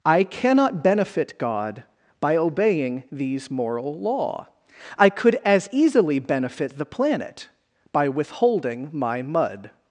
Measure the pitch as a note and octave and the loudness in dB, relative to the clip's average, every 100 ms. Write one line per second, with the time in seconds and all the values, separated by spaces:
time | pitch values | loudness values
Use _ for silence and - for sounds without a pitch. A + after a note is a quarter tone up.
0 | D#3 E3+ F#3+ - B3 C4+ C4+ E3+ F#3 G#3 | 4 2 2 0 2 4 2 2 2 2
1 | F#3+ - C#3+ - A#2+ G#2+ G#2+ G#2 - _ | 0 -2 -4 -4 -4 -2 -4 -8 -18 _
2 | _ _ D3 E3 E3 D#3 G#3+ E3+ B2+ B2+ | _ _ 0 2 0 2 0 2 -2 -4
3 | - C#3 C3+ C3+ - C3 A#2 A#2+ C3+ D#3 | -10 -6 -4 -4 -6 -4 -2 -4 -6 -6
4 | G3+ C4+ D#3 - - _ _ - - - | -4 -2 -4 -6 -12 _ _ -20 -16 4
5 | G3+ - A#3 A#3 G#3 G3 - C4 D#4+ B3+ | 4 6 2 4 2 2 2 2 4 4
6 | D#3+ C#3 C3 C#3 B2+ - C#3 C#3 D3 - | 2 0 0 -2 -2 -4 -6 -6 -10 -2
7 | C#4+ A#3 - - - _ _ _ _ D3+ | -2 -2 -6 -14 -20 _ _ _ _ 0
8 | C#3+ C3+ D3 - A#3+ G#3+ C3+ A#2+ C#3+ D#3 | 0 0 -4 2 2 2 -4 -6 -8 -4
9 | A#2+ A#2+ C3 D#3 A#2+ G2 G2+ _ _ | -2 -4 -2 -2 -2 -4 -18 _ _